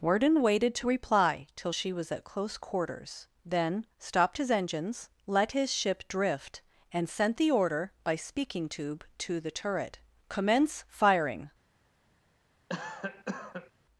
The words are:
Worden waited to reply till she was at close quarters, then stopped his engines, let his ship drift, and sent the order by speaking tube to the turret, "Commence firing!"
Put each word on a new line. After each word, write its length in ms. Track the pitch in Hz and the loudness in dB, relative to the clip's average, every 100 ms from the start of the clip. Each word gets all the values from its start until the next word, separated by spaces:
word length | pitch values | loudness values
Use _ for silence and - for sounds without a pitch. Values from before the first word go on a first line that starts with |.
Worden 400 | 160 202 277 320 | 4 4 6 6
waited 320 | 233 208 240 | 6 4 2
to 120 | 240 240 | 2 0
reply 640 | 254 - 208 170 - 139 - | -2 4 4 4 2 -10 -8
till 180 | 180 | -4
she 200 | 165 190 | -4 -4
was 200 | 180 160 | -4 -4
at 120 | - | -6
close 320 | - - 208 - | -6 -6 -6 -8
quarters, 680 | - 190 165 - - - - _ | -6 -4 -4 -6 -12 -16 -18 _
then 400 | 175 175 165 196 - _ | -4 0 0 -2 -6 _
stopped 400 | - 190 175 - | -2 2 2 2
his 140 | 262 | 0
engines, 580 | 214 180 160 175 240 - _ - | 0 0 -4 -6 -8 -14 _ 0
let 280 | 196 214 | 2 2
his 200 | 277 269 | 0 -2
ship 320 | - 202 185 - | -2 -2 -4 -6
drift, 520 | 190 196 139 - - _ _ _ | -2 -2 -2 -8 -20 _ _ _
and 180 | 175 170 | -4 -4
sent 280 | - 208 226 | 0 0 2
the 140 | 320 | 2
order 420 | 247 175 151 185 _ | 4 2 0 -4 _
by 140 | - 160 | -4 -4
speaking 500 | - - 277 185 156 | -4 -6 -4 -4 -6
tube 380 | - 147 156 - - | -6 -6 -8 -12 -12
to 200 | - 170 | -4 -4
the 120 | 160 | -4
turret, 480 | - 208 185 123 - _ _ _ | -6 -4 -2 -4 -10 _ _ _
"Commence 560 | - 196 240 302 - - | -2 2 4 4 0 -16
firing!" 600 | - 208 185 147 90 143 _ _ _ _ _ _ _ _ _ _ _ _ - - - 196 - - - - 180 - _ _ | 2 4 4 2 -6 -12 _ _ _ _ _ _ _ _ _ _ _ _ -10 -8 -10 -10 -10 -10 -10 -10 -14 -16 _ _